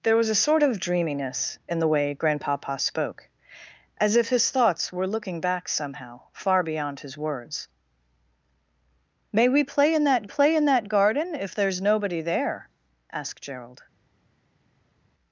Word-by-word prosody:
There 225 Hz, 0 st, +4 dB
was 230 Hz, -1 st, +2 dB
a 215 Hz, -2 st, +4 dB
sort 305 Hz, 0 st, +4 dB
of 255 Hz, -8 st, +2 dB
dreaminess 160 Hz, -8 st, -2 dB
in 170 Hz, -, -2 dB
the 165 Hz, -1 st, +2 dB
way 145 Hz, -2 st, +1 dB
grandpapa 145 Hz, -2 st, -2 dB
spoke, -, -, -3 dB, 0.7 s
as 210 Hz, +1 st, +3 dB
if 235 Hz, -1 st, +3 dB
his 245 Hz, -3 st, +3 dB
thoughts 235 Hz, -9 st, +1 dB
were 180 Hz, +1 st, -2 dB
looking 195 Hz, -4 st, -4 dB
back 180 Hz, +1 st, -2 dB
somehow 130 Hz, -4 st, -5 dB
far 185 Hz, -1 st, +1 dB
beyond 150 Hz, -3 st, -5 dB
his 140 Hz, 0 st, -12 dB
words. 150 Hz, -5 st, -5 dB, 1.6 s
"May 230 Hz, +4 st, +4 dB
we 285 Hz, +3 st, +4 dB
play 285 Hz, +3 st, +2 dB
in 305 Hz, -2 st, +2 dB
that 250 Hz, -7 st, +2 dB
play 285 Hz, +9 st, +3 dB
in 305 Hz, -2 st, +3 dB
that 250 Hz, -7 st, +2 dB
garden 220 Hz, -, +2 dB
if 195 Hz, -10 st, -6 dB
there's 195 Hz, -3 st, 0 dB
nobody 200 Hz, -5 st, +1 dB
there?" 170 Hz, +1 st, -3 dB, 0.4 s
asked -, -, -7 dB
Gerald. 125 Hz, -3 st, -12 dB
190 Hz, 150 wpm, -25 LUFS, 155-235 Hz, 1.6 s, There